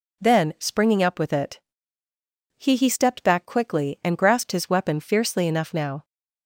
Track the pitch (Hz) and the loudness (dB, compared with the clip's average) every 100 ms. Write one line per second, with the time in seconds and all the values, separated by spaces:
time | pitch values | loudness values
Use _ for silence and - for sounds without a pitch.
0 | _ _ 214 233 156 - - - 220 202 | _ _ 2 4 2 -4 -6 0 2 2
1 | 180 - 156 147 139 - _ _ _ _ | 0 -2 -4 -2 -4 -10 _ _ _ _
2 | _ _ _ _ _ _ - 254 262 - | _ _ _ _ _ _ -2 2 0 2
3 | 247 - - 175 - 240 233 160 139 - | 0 0 0 0 -2 -4 -2 -2 -4 -4
4 | 175 170 190 240 - 180 - 185 - 151 | -4 2 2 2 -2 -6 -2 -2 0 -6
5 | - 214 233 - 170 160 160 165 147 139 | -2 -2 -2 -2 -2 -2 -4 -6 -6 -8
6 | _ _ _ _ | _ _ _ _